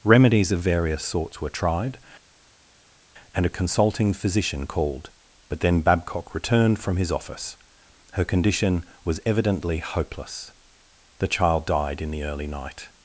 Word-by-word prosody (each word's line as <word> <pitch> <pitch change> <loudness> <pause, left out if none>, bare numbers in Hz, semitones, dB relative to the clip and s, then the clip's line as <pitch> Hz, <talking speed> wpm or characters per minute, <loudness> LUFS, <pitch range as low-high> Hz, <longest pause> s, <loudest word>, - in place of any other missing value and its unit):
Remedies 115 -2 +8
of 95 - +2
various 85 -3 0
sorts - - -4
were - - -4
tried, 95 +10 -2 1.4
and 90 - +1
a - - +1
consulting 105 +3 +2
physician 90 -9 -1
called, 70 -3 -4 0.4
but - - -7
then 85 -1 +4
Babcock 85 +1 +1
returned 115 -2 +3
from 95 -5 -2
his 95 -2 -1
office - - -5 0.6
her - - +2
condition 90 -1 +2 0.2
was 80 -2 -2
evidently 105 -7 +1
hopeless. 85 - -6 0.7
The - - 0
child 80 -1 +2
died 70 -3 -1
in 80 -1 -5
the 75 -1 -5
early 75 0 -6
night. 70 -2 -10
90 Hz, 140 wpm, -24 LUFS, 80-105 Hz, 1.4 s, Remedies